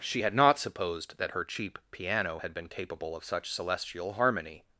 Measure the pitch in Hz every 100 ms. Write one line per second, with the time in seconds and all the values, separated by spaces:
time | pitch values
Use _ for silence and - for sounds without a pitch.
0 | - 120 104 110 143 147 117 - 90 82
1 | - - 90 92 85 - 104 - _ -
2 | 92 107 92 80 87 80 85 - 92 82
3 | 80 82 - 87 - - 90 90 - 85
4 | 90 104 127 101 80 80 _